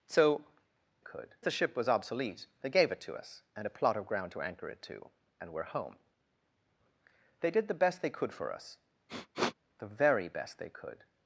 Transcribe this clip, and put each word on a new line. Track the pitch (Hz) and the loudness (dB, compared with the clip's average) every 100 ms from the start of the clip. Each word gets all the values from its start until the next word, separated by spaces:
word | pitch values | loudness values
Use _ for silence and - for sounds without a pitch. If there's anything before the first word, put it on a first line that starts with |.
| _ | _
So, | - 151 147 - _ _ _ _ _ | 6 6 6 -4 _ _ _ _ _
could | - - - - | -14 -14 -14 -4
the | - | -4
ship | - 160 - | 0 0 0
was | 117 | 2
obsolete, | 110 - 120 123 87 - _ | 2 2 -4 -4 -6 -18 _
they | 135 | 2
gave | 185 165 | 4 4
it | - | 2
to | - | -8
us, | - - - _ | -12 -12 -20 _
and | - 104 | -8 -8
a | |
plot | - 131 107 | 2 2 2
of | 95 | -2
ground | 104 90 | -4 -4
to | 80 | -6
anchor | 76 92 76 | -6 -6 -10
it | - | -12
to, | - 52 - _ _ _ | -12 -14 -14 _ _ _
and | 87 | -8
we're | 78 | -6
home. | 82 143 73 50 _ _ _ _ _ _ _ _ _ _ _ _ _ _ | -6 -6 -8 -14 _ _ _ _ _ _ _ _ _ _ _ _ _ _
They | 170 | 0
did | 208 214 | 0 0
the | |
best | 170 180 175 | 2 2 2
they | 160 | -4
could | - 127 | -2 -4
for | - 60 | -2 -6
us, | - - - _ _ _ - - - - - _ _ | -6 -12 -20 _ _ _ -14 -10 -2 -2 -2 _ _
the | 107 | -12
very | 107 147 117 87 | 4 6 6 0
best | 76 67 - | -6 -8 -10
they | 82 | -14
could." | - - - - _ | -12 -14 -14 -20 _